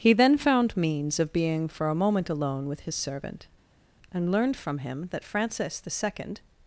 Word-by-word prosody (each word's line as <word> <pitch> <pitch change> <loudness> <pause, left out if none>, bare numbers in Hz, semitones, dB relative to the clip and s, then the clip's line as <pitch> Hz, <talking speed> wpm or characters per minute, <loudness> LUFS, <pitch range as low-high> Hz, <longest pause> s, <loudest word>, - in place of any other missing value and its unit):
He 230 0 +9
then 255 +5 +8
found 255 -6 +4
means 155 -3 0
of 160 -1 +1
being 160 -1 0
for 155 -1 -3
a 155 - +1
moment 190 +2 +2
alone 140 -4 -2
with 145 +1 -5
his 160 - -6
servant, 140 -1 -6 0.7
and 175 -1 -1
learned 240 +7 +2
from 145 -2 -5
him 140 +5 -7
that - - -6
Francis 220 +2 -3
the - - -12
Second. 210 0 -4
170 Hz, 190 wpm, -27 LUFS, 150-210 Hz, 0.7 s, He